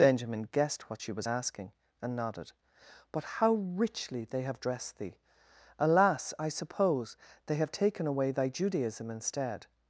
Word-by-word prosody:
Benjamin 120 -4 +5
guessed 145 0 +1
what 110 0 -8
she - - -5
was - - -5
asking 115 -4 -3 0.3
and 120 +1 -3
nodded. 115 -3 -5 0.6
"But 155 -2 -3
how 225 0 +4
richly 190 - -2
they 130 +3 -3
have 130 -3 -5
dressed 125 0 -4
thee! - - -8 0.6
Alas, 165 +2 +6
I 155 0 -1
suppose 155 - 0 0.3
they 155 - 0
have 155 0 0
taken 200 -5 +1
away 135 -2 +2
thy 130 -1 +1
Judaism 130 - -1
instead. 115 0 -3
135 Hz, 150 wpm, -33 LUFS, 120-165 Hz, 0.6 s, Alas